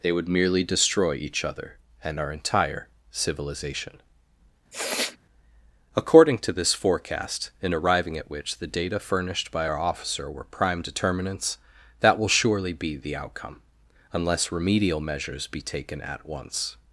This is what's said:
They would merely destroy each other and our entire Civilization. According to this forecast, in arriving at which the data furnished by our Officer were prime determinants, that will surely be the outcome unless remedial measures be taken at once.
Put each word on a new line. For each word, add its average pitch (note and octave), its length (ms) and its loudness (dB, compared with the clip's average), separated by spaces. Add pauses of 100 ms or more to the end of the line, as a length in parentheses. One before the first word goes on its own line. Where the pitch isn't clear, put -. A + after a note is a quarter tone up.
They F2 100 2
would F2 180 0
merely F2+ 340 4
destroy F2 520 2
each C#2+ 300 -4
other - 300 -8 (280)
and - 160 -4
our C#2+ 120 -4
entire - 560 0 (260)
Civilization. D2 840 -6 (2000)
According D3+ 440 8
to - 120 -2
this F2 220 0
forecast, - 760 -2 (100)
in F2+ 100 0
arriving E2+ 460 2
at - 120 -10
which D2 300 -8
the F2 80 -6
data F2+ 320 -2
furnished F#2 540 -2
by D#2+ 160 0
our D2+ 120 -2
Officer D#2+ 520 -2
were C2+ 140 -12
prime F2+ 360 -2
determinants, F#2 760 -2 (420)
that G#2+ 180 8
will G#2+ 100 0
surely G2 440 2
be D#2+ 240 -4
the C#2+ 180 -6
outcome - 460 -10 (500)
unless E2+ 400 0
remedial F2+ 500 2
measures D2 460 -6
be D2+ 140 -8
taken C#2 400 -8
at - 240 -10
once. - 540 -8 (140)